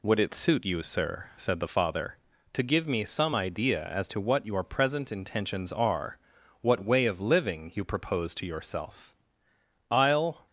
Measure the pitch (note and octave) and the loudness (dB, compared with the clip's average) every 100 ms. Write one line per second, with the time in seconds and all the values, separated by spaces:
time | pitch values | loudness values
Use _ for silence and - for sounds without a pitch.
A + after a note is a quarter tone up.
0 | G#2 G#2+ G2+ - - C#3+ F#2+ E2+ - - | 4 4 2 2 2 2 0 -2 -2 -2
1 | D#2+ E2+ - - - F2 E2+ - E2+ D#2+ | -2 -4 -12 -6 -2 -2 0 2 2 0
2 | - - _ _ _ - B2 D#3+ D#3+ A#2 | -6 -10 _ _ _ -4 2 2 2 -2
3 | G#2 - D#3 B2 F#2+ F2+ B2+ F2 E2+ G2 | 0 0 0 0 -2 0 0 0 -2 -4
4 | F#2+ G#2 G2+ C3+ A2 G2 F#2 - C3+ D3 | -2 -4 0 0 0 -4 -2 0 0 0
5 | C3 G2+ F#2 G#2+ G2+ F#2+ F2+ - A#2 D#2+ | -6 -8 -4 -4 -2 -4 -4 0 0 0
6 | - - _ _ _ _ A#2 A#2+ G2 B2+ | -4 -12 _ _ _ _ 2 2 4 4
7 | A#2+ F2+ G2+ F3 B2+ D#2+ D#2+ G2+ G2 F#2 | 4 0 2 2 2 -4 -6 -6 -4 -4
8 | - F#2 E2+ - F2+ D#2+ - E2+ D2+ - | -2 -2 -2 -4 -6 -8 -6 -6 -8 -14
9 | - _ _ _ _ _ _ _ _ A#2+ | -20 _ _ _ _ _ _ _ _ 4
10 | C#3 D3+ E3 C#3 _ | 4 4 0 -6 _